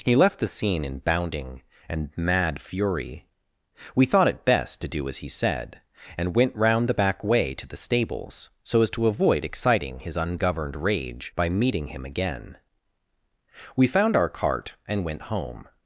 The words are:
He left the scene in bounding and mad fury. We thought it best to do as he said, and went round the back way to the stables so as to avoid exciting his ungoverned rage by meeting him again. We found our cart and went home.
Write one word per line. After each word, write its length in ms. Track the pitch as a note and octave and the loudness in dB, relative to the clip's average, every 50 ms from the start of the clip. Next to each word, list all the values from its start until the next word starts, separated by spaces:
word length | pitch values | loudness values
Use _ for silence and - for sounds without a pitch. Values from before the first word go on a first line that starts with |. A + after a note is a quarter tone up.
| - | 2
He 100 | B2 A#2+ | 4 6
left 240 | B2+ F3 G3 - - | 6 6 4 2 0
the 80 | A#2 | -2
scene 360 | G2+ - - A2 G#2 F#2 D#2+ D2 | -2 0 0 0 0 0 0 -2
in 160 | C2+ C2+ C2 | -4 -6 -2
bounding 640 | - E2 E2 F2 F2 E2+ D#2 D2 C2 C2 C2 C2 _ _ _ - _ | 0 0 0 0 0 -2 -4 -6 -8 -10 -14 -16 _ _ _ -20 _
and 220 | - E2+ D#2+ D2+ D2 _ | -6 -4 -4 -4 -4 _
mad 440 | - E2+ F2 F2+ F#2 F2+ E2 C#2+ C#2 | -2 0 2 2 2 2 0 -2 -4
fury. 680 | - - - F#2 G2+ G2 F2+ D2+ B1 A#1+ B1+ - _ _ _ _ _ _ _ _ _ _ _ _ - - - | -10 -8 -4 -2 0 0 0 -2 -4 -6 -10 -14 _ _ _ _ _ _ _ _ _ _ _ _ -20 -2 2
We 100 | C4 C4 | 2 4
thought 220 | B3+ - G3 F3+ | 6 6 4 4
it 180 | A#2+ C#2+ - _ | 4 2 2 _
best 360 | B2+ B2 D#2+ B1 - - - | 2 2 4 2 -2 -4 -4
to 60 | - | -6
do 200 | D2+ D2+ D2+ C2+ | -6 -4 -4 -4
as 100 | C2+ C2 | -4 -6
he 100 | - C#2+ | -6 -4
said, 540 | C#2+ - - - G#2+ D#2 B1 A#1 - - - _ _ _ _ - - - | -4 -2 0 0 0 0 -2 -6 -10 -14 -20 _ _ _ _ -20 -12 -6
and 180 | - F2 F2+ E2+ | -4 -4 0 2
went 200 | A#2 B2+ B2+ - | 2 2 2 2
round 320 | G#2+ A2 A2 A2+ A#2 A#2+ | 2 2 4 4 4 2
the 60 | A2+ A#2+ | 0 2
back 300 | - G2+ G2 F#2+ - - | 2 2 2 0 -2 0
way 300 | G2+ A#2 A#2+ E2+ C2+ C2+ | 2 2 2 2 0 -4
to 120 | - - | -8 -10
the 100 | - - | -10 -6
stables 720 | - - - A#2+ A#2+ A#2 - - G#1+ - - - - - - _ _ _ | -6 -2 0 0 0 0 -2 -4 -8 -6 -6 -6 -6 -6 -6 _ _ _
so 180 | - - A2+ | 2 4 4
as 80 | A2+ A2 | 4 4
to 160 | - A#2 A2+ | 2 0 0
avoid 360 | A2+ G#2+ B2 F#3+ F3 G2+ D2+ B1+ | 0 2 2 2 2 2 2 -2
exciting 560 | - - - - B2 A#2+ G2+ D2 C2 B1+ C2 | -4 -4 0 2 2 2 2 0 -6 -10 -8
his 180 | - F2 D#2+ | -8 -6 -4
ungoverned 580 | E2+ E2 E2+ F2 E2 - F#2 E2 D#2+ D2+ C#2+ C#2 | -2 -2 -2 -2 0 0 0 0 0 -4 -6 -6
rage 580 | D2 D#2 G2+ G#2+ E2 C2 B1 A#1+ B1 - - _ | -2 -2 0 0 0 -4 -8 -10 -10 -12 -8 _
by 140 | - F2 E2+ | -2 0 0
meeting 380 | F2 G2 A#2+ C3 A2+ E2 D2 | 0 0 0 0 0 -2 -4
him 180 | C#2 - C2+ C2 | -6 -8 -10 -12
again. 520 | C2+ C#2 F2 F#2 F2+ C#2 A#1 G#1+ - - - _ _ _ _ _ _ _ _ _ _ _ _ _ _ _ _ _ _ _ - - - - | -6 -4 -2 -2 -2 -4 -6 -10 -16 -18 -20 _ _ _ _ _ _ _ _ _ _ _ _ _ _ _ _ _ _ _ -20 -20 -6 2
We 100 | - C3 | 4 4
found 280 | B2 - F#3+ G#3 A3 G#3 | 4 4 2 2 4 4
our 140 | G#2 F2 D#2+ | 2 2 0
cart 460 | - - - D2+ C2 A#1+ - - - _ _ | -2 -2 0 0 0 0 -4 -10 -16 _ _
and 180 | - G#2 G2+ F2+ | -4 -4 -2 -2
went 180 | D#2+ D#2 - - | -2 -4 -6 -6
home. 440 | - A2 G2 C#2+ B1 A#1+ A1 - - _ _ _ | -4 -4 -4 -4 -6 -8 -12 -16 -20 _ _ _